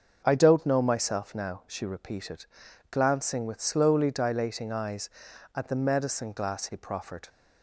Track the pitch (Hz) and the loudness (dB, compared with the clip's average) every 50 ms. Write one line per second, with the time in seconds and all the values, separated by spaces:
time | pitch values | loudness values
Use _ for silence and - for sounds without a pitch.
0 | _ _ _ _ - 139 143 139 160 156 160 156 - 143 135 131 123 123 117 117 | _ _ _ _ 0 0 6 8 8 8 8 8 4 2 2 4 4 2 2 0
1 | - - 107 98 104 - - 107 101 95 90 - _ _ - - 113 95 95 90 | 0 -2 -2 -4 -4 -6 -8 -6 -6 -6 -8 -10 _ _ -10 -8 -6 -6 -6 -8
2 | - - 110 98 - - 82 - - _ _ - - - - _ _ _ - 135 | -8 -10 -10 -10 -8 -10 -14 -14 -14 _ _ -20 -20 -20 -20 _ _ _ 0 2
3 | 131 135 139 135 - - - 123 113 110 107 - - - - 156 151 156 151 151 | 2 2 2 0 -2 -4 -4 -4 -4 -6 -8 -6 -8 -2 0 4 4 4 4 4
4 | 147 143 139 - 123 120 117 120 117 117 - - 117 110 110 110 110 104 104 101 | 2 0 0 0 -2 -2 0 -2 -4 -4 -4 -8 -8 -6 -4 -4 -4 -6 -6 -8
5 | - - _ - - - - - - - _ 139 131 - 131 131 135 135 139 139 | -10 -14 _ -20 -20 -20 -20 -20 -20 -10 _ -8 -6 -4 -2 0 0 0 0 0
6 | 139 135 - - 123 107 101 - 104 98 98 95 - - 110 - - - 101 92 | 0 -2 -6 -6 -8 -8 -6 -4 -4 -4 -4 -6 -8 -10 -12 -14 -8 -8 -8 -8
7 | - - 90 85 - - _ _ _ _ _ _ | -6 -10 -14 -14 -14 -18 _ _ _ _ _ _